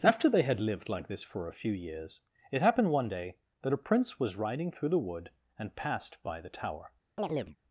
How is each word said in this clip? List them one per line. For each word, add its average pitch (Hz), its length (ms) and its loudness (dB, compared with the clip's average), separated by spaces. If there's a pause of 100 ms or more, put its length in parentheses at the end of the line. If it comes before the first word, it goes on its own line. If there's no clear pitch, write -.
After 240 260 6
they 214 120 6
had 127 180 2
lived 107 300 -2
like 98 180 -2
this 98 160 -4
for 87 240 -4
a 82 60 -8
few - 180 -2
years, 80 500 -6 (300)
it 131 100 0
happened 220 280 4
one 139 180 2
day 90 300 -4 (240)
that 135 120 0
a 139 40 2
Prince - 420 0
was 107 160 0
riding 123 360 -2
through 147 180 -4
the 180 80 4
wood 87 320 -2 (300)
and 104 160 -8
passed - 480 -4
by 82 180 -6
the 87 80 -12
tower. 82 420 -8 (800)